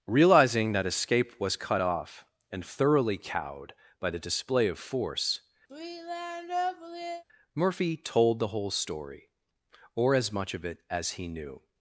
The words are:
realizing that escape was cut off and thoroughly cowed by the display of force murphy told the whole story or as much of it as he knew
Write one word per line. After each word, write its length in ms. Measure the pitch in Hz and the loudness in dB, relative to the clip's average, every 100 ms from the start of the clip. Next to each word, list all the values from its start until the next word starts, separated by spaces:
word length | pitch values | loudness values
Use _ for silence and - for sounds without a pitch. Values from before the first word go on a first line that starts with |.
| - | 2
realizing 640 | 123 175 175 131 113 110 | 6 10 10 8 4 2
that 160 | 101 92 | 2 0
escape 520 | - - 120 123 - | -2 2 2 2 -2
was 160 | 98 | -4
cut 280 | - - 101 | -4 -2 0
off 440 | 92 85 76 - _ _ _ | 2 0 -6 -16 _ _ _
and 120 | 95 | -10
thoroughly 540 | 82 - 135 151 113 95 | -10 0 4 4 2 -4
cowed 560 | - 87 71 69 69 - - _ | -4 -6 -6 -12 -16 -20 -20 _
by 140 | 92 | -4
the 80 | 85 | -4
display 480 | 87 - - 127 107 | -6 -6 0 2 2
of 100 | 82 | 0
force 640 | - 131 92 69 - - _ _ _ 294 339 339 339 339 349 339 349 359 359 359 330 339 339 339 _ _ _ | -6 -4 -4 -4 -4 -6 _ _ _ -14 -12 -12 -10 -10 -8 -10 -6 -2 -2 -4 -14 -10 -10 -10 _ _ _
murphy 420 | 147 185 175 175 160 | -2 -2 0 -4 -4
told 440 | - 117 117 117 | 0 4 4 4
the 80 | 110 | -2
whole 240 | 107 101 | -4 -4
story 580 | - - 78 71 69 _ _ _ _ _ - - | -6 -6 -8 -10 -14 _ _ _ _ _ -20 -10
or 220 | - 123 135 | -2 2 2
as 160 | 113 | 0
much 220 | 104 95 | -4 -4
of 100 | 90 | -6
it 160 | 85 82 _ | -8 -10 _
as 220 | 87 85 | -6 -6
he 160 | - 87 | -6 -8
knew 340 | 80 73 64 _ _ | -8 -10 -14 _ _